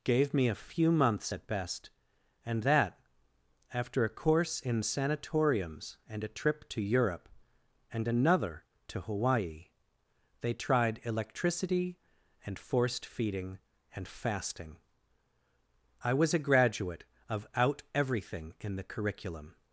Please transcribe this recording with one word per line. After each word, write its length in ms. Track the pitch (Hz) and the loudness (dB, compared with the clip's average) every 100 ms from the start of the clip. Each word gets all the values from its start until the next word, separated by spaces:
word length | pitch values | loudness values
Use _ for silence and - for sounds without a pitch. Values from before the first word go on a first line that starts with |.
Gave 300 | - 123 143 | 2 2 4
me 140 | 143 127 | 4 2
a 80 | |
few 360 | 104 - - 160 | 0 -6 2 4
months 420 | 165 127 104 - | 6 4 2 -4
at 160 | 92 - | -8 -4
best, 440 | 101 90 - - _ _ _ _ _ | -4 -4 -10 -12 _ _ _ _ _
and 180 | - 113 | -4 -2
that, 360 | 117 151 95 - _ _ _ _ _ _ _ | 2 2 2 -4 _ _ _ _ _ _ _
after 320 | 123 120 135 | -6 -2 0
a 40 | 110 | 0
course 520 | - 156 160 170 - | 0 2 2 2 -4
in 220 | 127 117 | -2 -2
sanatoriums 1160 | 107 - 139 151 - 156 151 117 85 78 - - - | 0 -2 -2 -2 -2 0 2 2 -2 -10 -14 -18 -10
and 140 | 107 | -8
a 60 | 107 | -8
trip 380 | - 151 151 - | -2 -2 -2 -8
to 120 | - | -6
Europe 480 | 101 123 113 85 _ - _ _ _ _ _ | 2 2 2 0 _ -20 _ _ _ _ _
and 160 | 113 113 | -4 0
another 580 | 120 143 180 98 76 _ _ - | 2 4 4 0 -6 _ _ -10
to 140 | 104 | -8
Hawaii. 640 | 98 104 123 123 87 78 80 _ _ _ _ _ _ _ | -4 -2 2 2 -2 -8 -20 _ _ _ _ _ _ _
They 120 | 120 | -6
tried 480 | 117 - 127 117 110 | -4 2 2 2 0
electricity, 960 | 120 110 107 - 175 - 180 180 180 175 _ _ _ _ | -4 -4 -4 -2 -2 -2 -2 -2 -2 -8 _ _ _ _
and 140 | - 92 | -10 -10
forced 460 | - 127 123 - | -2 2 2 -2
feeding, 540 | - - 107 95 92 95 _ _ _ | -10 -4 -2 -2 -6 -10 _ _ _
and 120 | - 90 | -12 -12
fasting. 680 | - 120 101 - - 80 80 _ _ _ _ _ _ _ _ _ _ _ _ | -6 -4 -4 -6 -10 -14 -16 _ _ _ _ _ _ _ _ _ _ _ _
I 120 | 120 | -2
was 200 | 131 160 | 2 2
a 60 | 165 | 2
graduate 680 | 139 135 123 - 92 82 - _ - | 4 6 6 2 -6 -6 -14 _ -6
of 180 | 107 - | -6 -4
out 280 | - 123 143 _ | 2 2 2 _
everything 600 | 143 135 117 - 85 80 - | -2 0 -2 -2 -8 -10 -8
in 160 | 107 95 | -6 -6
the 60 | |
curriculum. 720 | 95 - 104 - 95 80 76 - _ | -6 -4 -4 -4 -8 -8 -12 -20 _